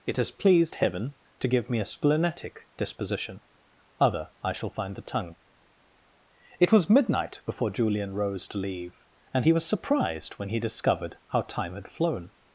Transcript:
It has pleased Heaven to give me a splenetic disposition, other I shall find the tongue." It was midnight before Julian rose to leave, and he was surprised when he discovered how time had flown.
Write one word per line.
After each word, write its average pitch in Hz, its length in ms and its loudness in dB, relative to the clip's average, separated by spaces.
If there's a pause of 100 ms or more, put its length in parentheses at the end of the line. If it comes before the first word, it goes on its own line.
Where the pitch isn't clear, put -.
It - 120 -2
has 123 140 0
pleased 170 440 4
Heaven 101 380 -2 (260)
to - 80 0
give 120 220 0
me 117 100 0
a 104 60 0
splenetic 156 880 -2
disposition, - 680 -4 (580)
other 92 300 2 (140)
I 95 80 -2
shall 98 200 -6
find 98 240 -8
the 101 80 -14
tongue." 90 320 -6 (1200)
It 175 120 6
was 196 180 6
midnight 180 560 2
before 107 260 -2
Julian 104 420 0
rose 101 360 -2
to 101 100 -4
leave, 90 460 -6 (280)
and 127 120 2
he 160 120 6
was 160 100 2
surprised 151 680 0
when 98 160 -6
he 110 100 0
discovered 101 560 -2 (120)
how 117 160 0
time 90 320 -6
had 87 120 -10
flown. 113 440 -4 (240)